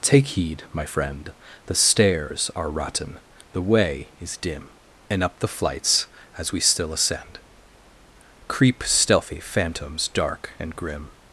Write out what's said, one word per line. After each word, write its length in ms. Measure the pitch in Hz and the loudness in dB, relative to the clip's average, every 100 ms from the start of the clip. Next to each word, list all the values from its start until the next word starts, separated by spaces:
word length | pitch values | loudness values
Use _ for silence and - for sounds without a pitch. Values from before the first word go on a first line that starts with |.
Take 260 | - 139 139 | 8 6 6
heed, 360 | - 82 78 - | -2 -2 -4 -8
my 140 | 78 | -8
friend, 500 | - - 71 69 73 - - - - | -4 -2 -4 -6 -14 -18 -20 -20 -4
The 80 | |
stairs 760 | - - - 101 82 73 80 - | 2 4 6 4 4 -4 -6 -6
are 160 | - 80 | -4 -4
rotten, 480 | 76 76 - - - - - - | -4 -6 -6 -8 -12 -20 -20 -8
the 80 | 92 | -4
way 520 | 90 110 90 69 71 - | 4 4 4 -2 -10 -14
is 180 | 85 - | -12 -6
dim; 340 | 90 76 - - - - - | -6 -6 -12 -20 -20 -20 -4
And 140 | 98 | 0
up 180 | 90 - | 0 -2
the 60 | - | -6
flights, 600 | - 78 69 - - - - - - | -2 -2 0 0 0 0 -16 -18 -8
as 160 | 82 | -4
we 80 | 98 | 0
still 320 | - - 80 | 2 2 -2
ascend. 480 | 78 - - - - - - - - - - - - - - - | 0 0 -2 -8 -20 -20 -20 -20 -20 -20 -20 -20 -20 -20 -20 -8
Creep 360 | - 131 - | 4 4 4
stealthy 580 | - - - 95 - 80 | 0 0 4 2 2 -12
phantoms 680 | - - 82 82 73 78 - | -4 -2 -2 -4 -8 -6 -4
dark 440 | - 78 76 - - | -2 -2 -4 -12 -10
and 160 | 82 | -10
grim. 380 | - 82 73 73 - - | -6 -8 -8 -12 -18 -20